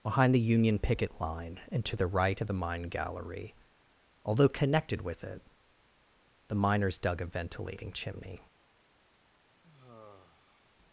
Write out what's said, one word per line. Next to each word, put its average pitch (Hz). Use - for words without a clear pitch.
Behind 127
the 131
Union 113
picket -
line 82
and 135
to -
the 98
right 95
of 104
the 101
mine 85
gallery, 87
although 120
connected 139
with 90
it, 98
the 110
miners 101
dug 87
a 87
ventilating 92
chimney. 95